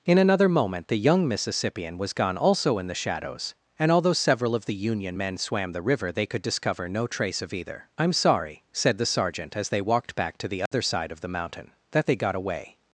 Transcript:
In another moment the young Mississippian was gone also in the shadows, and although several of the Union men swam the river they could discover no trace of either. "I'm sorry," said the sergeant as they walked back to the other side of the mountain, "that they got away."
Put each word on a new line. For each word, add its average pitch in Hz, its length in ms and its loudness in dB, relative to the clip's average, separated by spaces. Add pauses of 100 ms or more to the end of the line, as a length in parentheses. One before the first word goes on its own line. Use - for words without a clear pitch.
In 175 140 6
another 190 320 6
moment 101 380 0
the 120 80 0
young 151 320 4
Mississippian 92 720 -4
was 98 140 -4
gone 95 220 0
also 147 440 2
in 92 80 -4
the 90 80 -4
shadows, 78 580 -6 (240)
and 160 140 2
although 175 220 4
several 120 420 2
of 110 100 -4
the 110 80 -2
Union 98 460 -2
men 95 200 -2
swam 95 360 -4
the 87 80 -4
river 107 280 0
they 107 160 -2
could 101 200 -6
discover 98 440 -4
no 107 200 -2
trace 98 340 -4
of 90 100 -8
either. - 460 -10
"I'm 170 160 2
sorry," 85 580 2
said 110 280 0
the 117 80 0
sergeant 90 500 -2
as 104 120 -4
they 104 120 0
walked 113 340 0
back 85 220 -4
to - 100 -8
the 92 140 -4
other - 220 -2
side 82 280 -4
of 80 100 -12
the 90 140 -6
mountain, - 360 -8 (220)
"that 156 160 2
they 131 100 0
got 95 180 -2
away." 92 400 -6 (180)